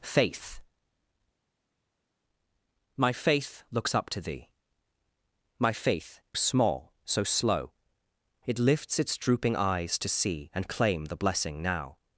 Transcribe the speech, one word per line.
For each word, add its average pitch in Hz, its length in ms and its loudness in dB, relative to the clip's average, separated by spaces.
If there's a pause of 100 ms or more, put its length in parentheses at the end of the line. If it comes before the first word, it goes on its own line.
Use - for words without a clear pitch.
FAITH. - 600 -2 (2250)
My 123 160 2
faith - 600 0
looks 117 220 -2
up 110 160 0
to 95 120 -6
Thee 71 280 -8 (1080)
My 117 140 2
faith, - 480 -2 (120)
small, 101 600 0 (100)
so - 180 0
slow; 98 500 0 (760)
It 120 120 -2
lifts 131 400 2
its - 200 0
drooping 120 400 2
eyes 90 400 0
to - 100 -4
see 76 460 0
And 95 120 -2
claim 90 400 0
the 82 140 -6
blessing 82 420 -2
now. 82 360 -4 (200)